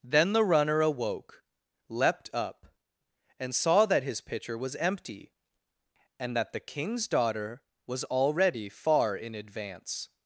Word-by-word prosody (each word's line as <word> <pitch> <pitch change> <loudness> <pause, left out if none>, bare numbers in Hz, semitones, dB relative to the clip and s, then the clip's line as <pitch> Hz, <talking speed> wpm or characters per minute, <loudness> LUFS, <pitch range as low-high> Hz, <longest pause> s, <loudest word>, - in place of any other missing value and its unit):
Then 150 +10 +4
the 225 0 +6
runner 155 -5 +4
awoke, 150 -6 -2 0.4
leapt - - +1
up, - - -6 0.6
and 130 0 -6
saw 175 +10 +6
that 195 - +3
his 130 -5 -4
pitcher 115 -1 -7
was 130 +2 -5
empty, 180 - -3 0.9
and 125 -1 -5
that - - -1
the - - -4
King's 220 +11 -4
daughter 110 - -1 0.2
was 125 +1 -4
already 140 - +2
far 110 0 +2
in 115 +1 -9
advance. 105 -3 -8
130 Hz, 135 wpm, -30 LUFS, 115-165 Hz, 0.9 s, the